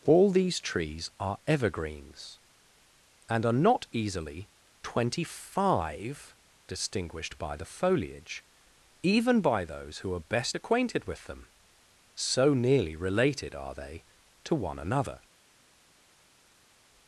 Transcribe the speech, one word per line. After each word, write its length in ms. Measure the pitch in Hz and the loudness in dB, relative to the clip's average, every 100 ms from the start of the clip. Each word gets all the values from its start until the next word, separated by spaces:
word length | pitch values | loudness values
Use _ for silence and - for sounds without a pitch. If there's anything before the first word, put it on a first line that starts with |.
| - | 8
All 240 | 165 202 | 8 8
these 280 | 185 185 - | 6 2 -2
trees 520 | - 92 80 80 85 - | -4 -2 -4 -6 -10 -6
are 180 | 98 101 | -4 -4
evergreens, 920 | - 151 110 85 78 76 69 - - - _ _ _ _ _ _ _ _ - | 0 2 2 0 -8 -8 -16 -18 -18 -18 _ _ _ _ _ _ _ _ -4
and 160 | 113 | 0
are 160 | 117 120 | 2 4
not 240 | 196 247 - | 4 2 -2
easily 560 | 120 107 90 76 78 101 _ _ _ | -4 -4 -4 -8 -12 -16 _ _ _
twenty 920 | - - 120 - 165 - - - 196 | -6 -2 0 -2 -6 -10 -8 -2 2
five 600 | 127 80 80 107 147 - - _ _ - | 2 0 -6 -10 -12 -18 -20 _ _ -12
distinguished 720 | 87 - 104 85 82 78 - | -8 -6 -6 -6 -8 -12 -10
by 180 | 80 | -8
the 120 | 73 - | -8 -12
foliage, 760 | - 180 185 76 71 - - _ _ _ _ _ _ | -2 0 2 -2 -10 -14 -16 _ _ _ _ _ _
even 380 | 170 220 233 240 | 2 4 4 4
by 220 | 160 110 | 4 2
those 360 | 82 71 71 - | -2 -8 -10 -8
who 120 | 95 | -6
are 200 | 90 - | -6 -2
best 220 | 120 - | -2 -2
acquainted 500 | 175 - 233 247 143 | -6 0 2 2 -2
with 200 | - 78 | -6 -10
them, 220 | - 67 - _ _ _ _ _ _ | -12 -16 -18 _ _ _ _ _ _
so 380 | - - - 143 | -8 -2 4 6
nearly 420 | 135 120 139 82 | 6 6 4 4
related 600 | 80 92 101 139 139 - | -2 0 2 2 2 -8
are 200 | 69 69 | -8 -8
they 300 | 67 69 82 _ _ _ _ | -10 -10 -14 _ _ _ _
to 100 | - | -2
one 240 | 160 90 69 | -2 -2 -6
another. 400 | 80 135 123 64 _ _ _ _ _ _ _ _ _ _ _ _ _ _ _ _ _ _ | -2 -2 -2 -8 _ _ _ _ _ _ _ _ _ _ _ _ _ _ _ _ _ _